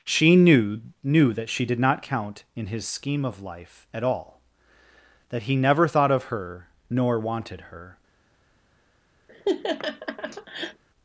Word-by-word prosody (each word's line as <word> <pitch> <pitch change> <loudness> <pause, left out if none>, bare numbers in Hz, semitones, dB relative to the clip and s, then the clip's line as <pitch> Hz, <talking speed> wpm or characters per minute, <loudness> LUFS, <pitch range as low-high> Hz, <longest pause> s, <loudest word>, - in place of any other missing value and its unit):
She 165 +3 +6
knew 125 - +6 0.2
knew 140 -3 +4
that 115 +1 -7
she 125 - -2
did 120 0 -3
not 130 +3 +2
count 105 -6 -7
in 115 -3 -8
his 110 -1 -7
scheme 145 0 -4
of 120 -6 -7
life 85 -3 -16
at 115 - -8
all, 130 0 -4 0.9
that 120 -2 -6
he 135 +6 -1
never 145 +6 +4
thought 145 -3 +3
of 130 -1 +1
her 90 -8 -9 0.2
nor 120 -1 0
wanted 115 +1 -7
her. - - -19
120 Hz, 130 wpm, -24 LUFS, 110-140 Hz, 0.9 s, She